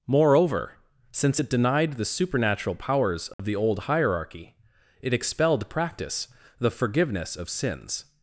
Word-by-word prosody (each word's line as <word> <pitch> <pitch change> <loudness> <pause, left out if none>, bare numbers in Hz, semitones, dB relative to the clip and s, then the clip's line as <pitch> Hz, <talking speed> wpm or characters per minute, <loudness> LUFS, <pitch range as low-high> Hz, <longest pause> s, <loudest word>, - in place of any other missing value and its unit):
Moreover, 150 +5 +5 0.4
since 140 +3 +1
it 145 -6 -1
denied 135 +5 +3
the 110 -5 -4
supernatural 120 - 0
powers 95 -12 0
of 100 - -14
the 105 -1 -2
old 105 0 +1
hierarchy, 90 - -1 0.5
it 130 -1 -3
expelled 155 +5 +1
practice 165 +1 -4 0.3
the'' - - +2
forgiveness - - -1
of - - -10
sins." - - -4
130 Hz, 130 wpm, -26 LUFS, 105-150 Hz, 0.5 s, Moreover